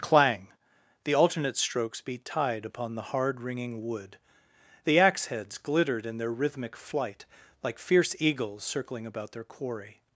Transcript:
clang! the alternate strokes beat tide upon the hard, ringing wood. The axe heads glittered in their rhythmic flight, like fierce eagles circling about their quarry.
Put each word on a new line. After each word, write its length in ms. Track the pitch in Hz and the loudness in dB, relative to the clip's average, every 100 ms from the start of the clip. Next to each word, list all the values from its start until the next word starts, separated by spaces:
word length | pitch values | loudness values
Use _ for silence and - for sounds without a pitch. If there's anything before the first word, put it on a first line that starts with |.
clang! 480 | - 151 135 104 98 _ _ _ _ _ | 6 6 6 2 -8 _ _ _ _ _
the 100 | - | 0
alternate 440 | 143 165 170 143 - | 4 4 4 -2 0
strokes 440 | - 127 113 - | -2 0 -2 -6
beat 240 | - 123 | -8 -10
tide 400 | - 160 139 110 | -6 -2 -2 -2
upon 300 | 107 - 117 | -6 -8 -6
the 60 | 113 | -6
hard, 400 | 104 135 131 127 | -4 -2 -2 -2
ringing 420 | 120 123 123 113 | -6 -6 -6 -6
wood. 340 | 117 110 98 - _ _ _ _ _ - | -6 -6 -8 -20 _ _ _ _ _ -6
The 160 | - 156 | 4 6
axe 280 | 190 180 - | 6 4 -6
heads 300 | 117 101 - | -6 -8 -10
glittered 480 | - 156 156 117 | 0 2 2 0
in 120 | 113 113 | -4 -4
their 140 | 117 | -4
rhythmic 440 | 117 143 135 117 | -2 0 0 -4
flight, 500 | - - 151 117 98 - - - _ | -10 -6 -4 -4 -8 -20 -20 -20 _
like 160 | 127 - | -6 -6
fierce 360 | - 180 165 - | 4 4 4 2
eagles 440 | 156 131 110 104 | 0 2 -4 -6
circling 420 | - 143 127 120 | -6 -6 -6 -8
about 260 | 113 107 107 | -6 -8 -8
their 120 | 117 | -10
quarry. 580 | 113 - 131 113 101 - _ | -14 -8 -6 -6 -10 -20 _